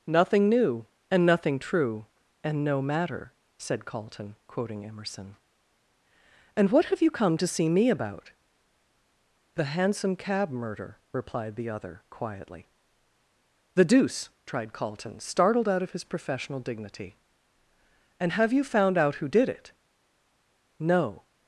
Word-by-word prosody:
"Nothing 185 +6 +5
new, 210 - +3 0.2
and 185 -2 +5
nothing 170 -5 +4
true, 120 - -1 0.4
and 150 -1 -2
no 140 -2 +1
matter," 155 +6 -3 0.3
said - - -5
Calton, 105 -2 -11
quoting 110 -4 -7
Emerson. 105 -2 -12 1.2
"And 205 -1 +4
what 310 +6 +7
have 385 -2 -1
you 325 -1 +6
come 195 - +2
to 180 - 0
see 170 -1 +1
me 200 +9 +5
about?" 110 - -5 1.2
"The 165 -1 -1
Hansom 190 +5 0
Cab 195 +1 -2
Murder," 115 -4 -9
replied 120 -4 -6
the 115 0 -6
other 95 -5 -10
quietly. 105 -5 -11 1.1
"The 185 +1 +8
deuce!" 260 +7 +4 0.2
tried - - -6
Calton, - - -8
startled 210 +5 +3
out 185 -1 +1
of 185 - -7
his 185 -2 -7
professional 140 -5 -6
dignity. 115 -5 -10 1.0
"And 175 0 0
have 225 +5 +3
you 280 +2 +4
found 195 -8 +3
out 145 -3 +4
who 155 - -5
did 225 - +4
it?" - - -9 1.1
"No!" 160 - +1
160 Hz, 135 wpm, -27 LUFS, 115-195 Hz, 1.2 s, The